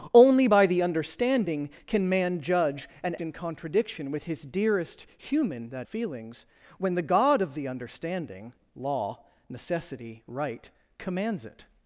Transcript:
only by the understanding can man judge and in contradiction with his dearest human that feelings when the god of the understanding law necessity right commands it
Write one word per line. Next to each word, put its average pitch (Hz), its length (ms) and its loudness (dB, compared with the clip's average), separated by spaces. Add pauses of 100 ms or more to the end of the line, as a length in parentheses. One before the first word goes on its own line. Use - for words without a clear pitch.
(120)
only 262 340 10
by 202 180 8
the 175 160 2
understanding 175 880 0 (160)
can 190 240 0
man 180 320 0
judge 151 460 0 (160)
and 175 180 -2
in 160 120 -6
contradiction 165 760 -4
with 147 140 -4
his 160 180 -6
dearest 185 640 -2 (120)
human 151 520 -4
that 127 180 -10
feelings 127 640 -8 (320)
when 180 180 -2
the 180 60 0
god 202 400 2
of 143 120 -4
the 139 140 -6
understanding 123 840 -8 (220)
law 127 480 -4 (260)
necessity 120 760 -8
right 123 440 -8 (280)
commands 185 480 -4
it - 200 -18 (200)